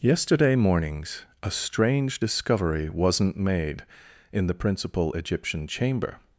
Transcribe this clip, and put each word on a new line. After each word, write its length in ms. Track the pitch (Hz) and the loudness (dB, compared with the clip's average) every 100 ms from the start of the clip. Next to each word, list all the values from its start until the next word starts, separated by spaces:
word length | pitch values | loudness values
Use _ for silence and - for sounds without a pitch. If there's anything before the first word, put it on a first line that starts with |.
Yesterday 520 | 120 165 - 151 143 | 4 2 2 4 4
mornings 720 | 131 101 87 80 76 78 - - _ | 6 4 4 0 -6 -10 -14 -18 _
a 80 | 98 | -6
strange 680 | - - - 113 139 135 - | -4 -4 2 2 2 -2 -2
discovery 680 | 110 - - 110 85 78 78 | -2 -2 0 0 2 0 -4
wasn't 480 | 82 92 90 95 | 0 2 4 0
made 480 | - 98 92 76 71 - - - - _ | 0 -2 0 -2 -6 -14 -20 -20 -20 _
in 140 | 104 | -2
the 80 | 90 | -2
principal 580 | 90 107 98 90 95 80 | 0 -2 -2 -4 -2 -2
Egyptian 560 | 85 80 87 - 82 76 | -2 -4 -6 -4 -8 -8
Chamber. 500 | - 127 127 - - _ | -4 -2 -2 -4 -8 _